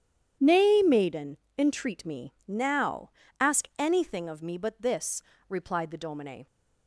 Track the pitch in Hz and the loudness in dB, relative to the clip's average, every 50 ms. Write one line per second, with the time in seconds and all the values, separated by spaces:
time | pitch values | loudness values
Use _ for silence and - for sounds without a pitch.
0 | _ _ _ _ _ _ _ _ 269 294 339 370 403 415 415 415 392 349 262 220 | _ _ _ _ _ _ _ _ 4 6 6 6 6 6 6 6 6 6 6 4
1 | 190 170 165 156 147 143 147 _ _ _ _ - 285 294 - - - 262 180 - | 4 2 -2 -6 -10 -10 -12 _ _ _ _ 0 0 0 0 0 -6 -8 -8 -6
2 | - 165 147 127 127 - _ _ _ - 196 220 262 277 285 285 240 160 - - | -8 -10 -8 -8 -10 -14 _ _ _ -8 -6 -4 -2 -2 -2 -2 -2 -2 -4 -8
3 | - - _ _ _ _ _ _ - 196 190 - - _ _ - 285 320 359 370 | -12 -18 _ _ _ _ _ _ 0 2 2 0 -2 _ _ -4 0 2 2 0
4 | 330 - - 180 170 165 156 151 160 170 175 175 185 220 220 _ 208 254 226 156 | 0 -2 -6 -8 -6 -8 -10 -8 -8 -8 -8 -4 -6 -6 -6 _ -2 -2 -2 -2
5 | - - - - _ _ _ _ _ _ 190 180 - - 185 170 165 156 165 156 | -4 -6 -6 -8 _ _ _ _ _ _ -8 -8 -6 -4 -4 -4 -4 -6 -8 -10
6 | 165 160 147 147 143 143 131 - 131 _ _ _ _ _ _ _ _ | -10 -8 -8 -8 -10 -12 -14 -16 -18 _ _ _ _ _ _ _ _